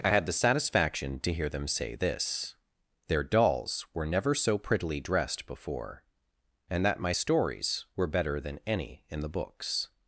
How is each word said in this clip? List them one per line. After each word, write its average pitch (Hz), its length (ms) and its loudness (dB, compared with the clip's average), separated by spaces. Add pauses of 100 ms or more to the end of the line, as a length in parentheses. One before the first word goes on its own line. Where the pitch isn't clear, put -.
I 98 80 4
had 95 180 4
the - 60 -2
satisfaction 80 880 2
to 85 120 0
hear 80 160 -2
them 71 180 -4
say 57 280 -2
this - 600 -2 (520)
their 76 160 2
dolls 76 720 2
were 80 120 -2
never 98 300 2
so 107 240 2
prettily 80 420 0
dressed 82 460 -2
before, 64 560 -8 (680)
and 90 160 0
that 101 140 2
my 87 140 0
stories 90 760 0 (100)
were 92 100 2
better 76 340 0
than 71 260 -8
any 90 420 -4
in 76 120 -4
the 76 80 -2
books. - 600 -6 (200)